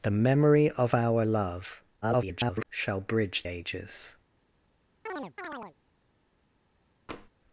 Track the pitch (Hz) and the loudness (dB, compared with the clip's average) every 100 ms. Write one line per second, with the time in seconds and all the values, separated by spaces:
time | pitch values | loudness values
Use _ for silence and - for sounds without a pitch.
0 | 104 104 120 139 147 147 151 - 123 123 | 0 2 4 6 6 6 4 2 2 2
1 | 117 117 110 110 95 87 92 - _ _ | 2 2 2 2 0 -4 -12 -18 _ _
2 | 110 123 95 90 120 101 - - - 98 | 0 0 0 -2 -2 -2 -6 -6 -4 -4
3 | 98 113 101 - 87 87 87 92 - - | -2 0 0 -4 -6 -8 -8 -10 -10 -12
4 | - - _ _ _ _ _ _ _ _ | -14 -18 _ _ _ _ _ _ _ _
5 | 440 359 202 233 349 277 202 _ _ _ | -12 -10 -10 -12 -12 -12 -14 _ _ _
6 | _ _ _ _ _ _ _ _ _ _ | _ _ _ _ _ _ _ _ _ _
7 | - - - _ _ | -16 -16 -16 _ _